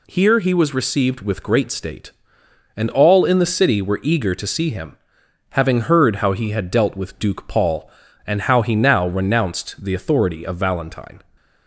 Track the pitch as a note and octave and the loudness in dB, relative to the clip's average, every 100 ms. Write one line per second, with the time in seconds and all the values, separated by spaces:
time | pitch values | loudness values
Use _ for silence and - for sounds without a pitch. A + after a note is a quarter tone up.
0 | _ - G3 A3+ F3+ F3+ D3+ C3 - C#3+ | _ 0 2 2 2 2 2 0 -2 0
1 | B2+ B2+ G2+ F#2 - A#2+ A#2 - D#2+ D2+ | 0 -2 -4 -6 0 0 0 -8 -10 -12
2 | - _ _ _ _ _ _ - A2 C3+ | -18 _ _ _ _ _ _ -6 -2 4
3 | D#3 F#3+ F3+ F#3 F3 - F#3 G#2 F#2+ G#2 | 6 6 4 2 0 2 2 2 0 -2
4 | C#3 E3 G#2+ F2+ G2+ - E3 G#2+ D#2+ - | 0 0 0 -4 -6 -4 -4 -4 -10 -16
5 | _ _ _ _ _ - C3+ A#2+ A2 E3+ | _ _ _ _ _ 0 2 2 2 2
6 | C3+ G2+ G2+ G2 A2 G#2+ F#2 A#2 G2+ G2 | 2 2 -2 -2 -4 -4 -2 0 0 -2
7 | F2+ - G#2 F#2+ - A2+ F2+ D#2 - - | -10 -4 -4 -4 -4 0 0 -2 -8 -20
8 | _ _ - G2+ - B2+ A2+ G#2+ C3 A2+ | _ _ -6 -6 0 0 2 2 2 2
9 | F2+ F#2 F#2+ A#2 F#2+ - - - G2 F#2 | 0 -2 0 0 0 -6 -12 -10 -6 -4
10 | - C#3+ F#2+ E2 E2 F2 F#2+ F2+ D#2+ - | 0 0 0 -2 -10 -4 -2 -2 -6 -14
11 | G1+ - _ _ _ _ | -18 -20 _ _ _ _